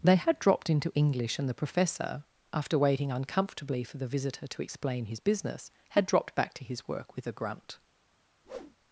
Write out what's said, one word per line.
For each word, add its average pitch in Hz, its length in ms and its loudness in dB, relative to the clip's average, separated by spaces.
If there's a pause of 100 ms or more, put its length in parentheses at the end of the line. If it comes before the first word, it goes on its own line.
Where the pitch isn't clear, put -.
They 180 120 10
had 320 240 2
dropped - 300 4
into 151 260 2
English 135 420 2
and 139 100 -2
the 127 60 -2
professor - 680 -2 (300)
after 147 240 -2
waiting 139 340 2
uncomfortably 135 720 -2
for - 140 -12
the 131 100 -4
visitor 135 400 -4
to - 140 -8
explain 127 440 -4
his 110 140 -8
business - 520 -2 (180)
had 202 160 2
dropped - 300 2
back - 200 0
to - 80 -12
his 123 240 -8
work - 280 -6
with - 120 -6
a 120 40 -4
grunt. - 460 -8 (1160)